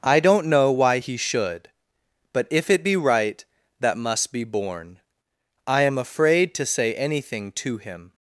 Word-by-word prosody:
"I 135 +3 +5
don't 190 +1 +4
know 140 -3 +4
why 130 -1 +3
he 125 0 -7
should, - - -3 0.6
but - - -2
if 155 +3 0
it 185 -2 +4
be 195 -1 +2
right, 115 - 0 0.4
that - - 0
must 115 -1 -1
be 120 -1 -5
borne. 90 -5 -8 0.7
I 135 +2 +3
am 140 -1 +2
afraid 160 +7 +2
to 140 - -3
say 115 -1 0
anything 130 -8 -5
to 120 -4 -5
him." 90 -3 -16
130 Hz, 165 wpm, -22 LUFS, 110-155 Hz, 0.7 s, I